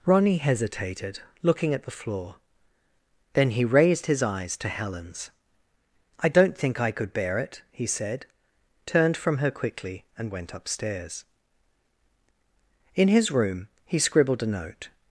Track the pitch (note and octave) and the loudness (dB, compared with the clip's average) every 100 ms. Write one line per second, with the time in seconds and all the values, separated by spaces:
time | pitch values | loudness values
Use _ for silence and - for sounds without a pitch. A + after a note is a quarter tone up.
0 | - F#3+ G3+ F3 C#3 A#2+ A2 - F#2+ F#2+ | 4 4 4 2 0 0 -2 -4 -8 -8
1 | G2 - - _ E3+ D#3+ D#3+ C3+ - - | -10 -12 -20 _ 0 2 0 -2 -6 -12
2 | - G2+ F2 - _ _ _ _ _ _ | -6 -6 -8 -16 _ _ _ _ _ _
3 | _ _ _ - C3+ A2+ A#2+ C3+ E3+ E3+ | _ _ _ 0 2 2 4 6 6 2
4 | - C#3 A#2 G2 F2+ - G#2+ - G#2 F2 | 0 0 0 -4 -8 -8 -8 -6 -8 -8
5 | E2+ F2 - _ _ _ _ _ _ _ | -12 -16 -18 _ _ _ _ _ _ _
6 | _ - E3 F3+ F#3 - C3+ B2 A#2 - | _ -2 2 4 4 2 -4 0 -4 -2
7 | G#2+ - F#2 G2 D3+ - _ - A#2 - | -6 -4 -2 -2 -6 -12 _ -8 -6 -4
8 | G#2 B2+ - _ _ _ _ _ - E3+ | -6 -8 -10 _ _ _ _ _ 0 2
9 | D#3+ E3 - C#3+ C#3+ - A#2+ - F#2+ F#2 | 2 2 -2 0 -2 -2 -6 -6 -10 -10
10 | _ - A2+ F#2+ F2 - - - G#2+ G2 | _ -10 -8 -8 -10 -12 -10 -6 -6 -6
11 | E2+ - _ _ _ _ _ _ _ _ | -10 -14 _ _ _ _ _ _ _ _
12 | _ _ _ _ _ _ _ _ _ - | _ _ _ _ _ _ _ _ _ 2
13 | F#3+ A3 A3 C#3 G2+ F#2 G2 _ _ D#3+ | 6 6 4 0 0 -2 -10 _ _ -2
14 | - D#3 C3+ B2 A2 G2+ D#2+ - - _ | 4 4 4 2 -2 -4 -8 -14 -20 _
15 | _ | _